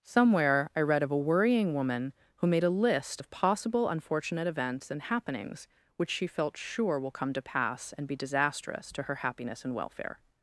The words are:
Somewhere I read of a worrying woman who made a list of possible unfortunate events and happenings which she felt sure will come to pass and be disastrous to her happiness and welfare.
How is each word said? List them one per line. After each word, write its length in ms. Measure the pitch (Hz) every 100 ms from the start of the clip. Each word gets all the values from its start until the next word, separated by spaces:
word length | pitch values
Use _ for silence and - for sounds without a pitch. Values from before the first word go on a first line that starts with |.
Somewhere 640 | - 240 247 190 143 139 147
I 60 | -
read 220 | 151 147
of 80 | 143
a 60 | 143
worrying 560 | 143 175 220 240 196
woman 400 | 143 131 120 131 - _ _
who 100 | 175
made 160 | 170
a 60 | 175
list 520 | 185 233 143 - -
of 120 | -
possible 580 | - 185 208 233 240 233
unfortunate 580 | 160 - 156 - 165 170
events 440 | 156 127 127 -
and 120 | 147
happenings 640 | - 233 - 123 95 - - _ _ -
which 140 | 170
she 160 | - 180
felt 300 | - 151 -
sure 420 | - - 214 143
will 120 | 131
come 220 | - 135
to 100 | 135
pass 500 | - 135 117 127 -
and 140 | - 139
be 80 |
disastrous 760 | 139 139 139 143 - - - -
to 100 | -
her 140 | 139 139
happiness 480 | 131 127 120 117
and 100 | 131
welfare. 460 | 117 67 - - - _ _